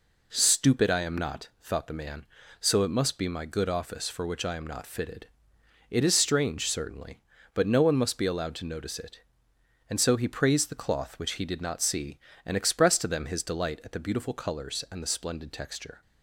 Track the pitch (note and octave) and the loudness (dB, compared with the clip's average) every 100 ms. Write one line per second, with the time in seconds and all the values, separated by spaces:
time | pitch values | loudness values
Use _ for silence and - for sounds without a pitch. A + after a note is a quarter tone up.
0 | _ _ _ - - - C3+ B2+ G2+ F2+ | _ _ _ 2 4 6 4 4 4 2
1 | E2+ E2+ D#2+ C2+ - _ - E2 - D#2 | 0 -2 -4 -6 -14 _ -4 -4 -4 -8
2 | D2 D2 - - - - - G#2 G2 G#2 | -8 -10 -14 -20 -20 -4 2 4 4 2
3 | C#3 - F#2 E2+ D#2+ G#2 F2+ F2 E2+ - | 0 0 -4 -2 -4 -2 0 -2 -4 -8
4 | - - F2 E2+ F#2 E2 D#2 D2+ - - | -8 -6 -6 -4 -4 -4 -8 -10 -8 -6
5 | E2 - - _ _ _ _ _ _ A#2+ | -6 -8 -18 _ _ _ _ _ _ 2
6 | D#3 - - C#3+ C3+ E2 - - D#2 C#2 | 4 4 4 4 2 -2 -4 -4 -6 -10
7 | - - _ _ - - F#2+ B2 D#3+ C#3+ | -14 -16 _ _ -8 0 4 6 6 6
8 | A#2 - F#2+ F2 D#2+ D2+ E2 D#2+ D2 - | 2 2 0 0 -4 -6 -8 -8 -8 -10
9 | - - _ _ _ _ _ _ _ G#2 | -12 -18 _ _ _ _ _ _ _ 2
10 | - B2 A#2+ - C#3 D3 - - - D#2 | 4 4 2 4 4 4 0 -4 -2 -2
11 | C2+ - E2 - F2 E2+ E2+ E2+ - E2+ | -2 -6 -6 -4 -4 -2 -4 0 0 0
12 | C#2+ - - - - F#2+ - - E3+ - | -6 -10 -20 -14 -2 0 0 6 6 6
13 | F2 E2 D2+ E2+ - E2+ E2+ D2+ - F#2 | 0 -2 -2 -4 -4 -2 -2 -4 -8 -6
14 | D#2+ A#2 - - - D#2 C2+ - - F#2 | -2 -2 -2 -4 -4 -4 -6 -8 -8 -8
15 | D#2 - E2+ E2 D2+ - C#2+ - - - | -4 -4 -4 -6 -10 -10 -10 -10 -14 -18
16 | _ _ | _ _